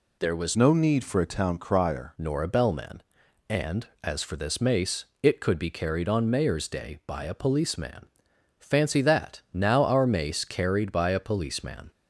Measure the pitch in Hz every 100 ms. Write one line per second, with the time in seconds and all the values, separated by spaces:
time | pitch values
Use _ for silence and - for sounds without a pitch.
0 | _ _ 85 85 85 110 127 160 160 143
1 | - 98 85 - 92 87 - 95 87 67
2 | 71 - 80 73 80 120 120 73 55 -
3 | _ _ _ _ _ 104 73 98 - _
4 | - 76 - 73 76 - 120 107 90 -
5 | - _ 143 - - 85 85 - 82 80
6 | 87 113 113 123 151 80 - - 113 76
7 | - 71 73 - 135 143 170 - 67 -
8 | - _ _ _ _ _ - 143 151 147
9 | 135 156 - - _ 90 101 127 139 135
10 | 127 95 76 80 - - 90 101 104 90
11 | 85 95 - 104 71 - - 52 - _